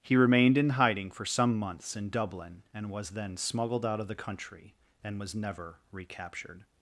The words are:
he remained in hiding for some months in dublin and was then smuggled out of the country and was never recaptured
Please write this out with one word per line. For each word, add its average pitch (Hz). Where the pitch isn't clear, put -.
he -
remained 127
in 143
hiding 110
for -
some 120
months 98
in 101
dublin 92
and 104
was 101
then 98
smuggled 117
out 107
of 107
the 104
country 98
and 104
was 98
never 90
recaptured 90